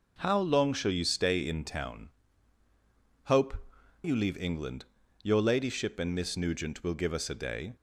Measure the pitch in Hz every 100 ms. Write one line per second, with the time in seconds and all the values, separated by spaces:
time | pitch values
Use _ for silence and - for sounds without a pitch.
0 | _ - 180 202 185 143 139 135 104 90
1 | 85 - 92 90 71 80 76 78 67 57
2 | 53 _ _ _ _ _ _ _ _ _
3 | _ _ - 135 139 - - - - _
4 | 175 120 101 - 87 82 69 64 - _
5 | _ _ 101 107 110 127 131 - 107 -
6 | 87 90 87 - 87 80 78 78 87 80
7 | 87 80 - 64 65 57 82 120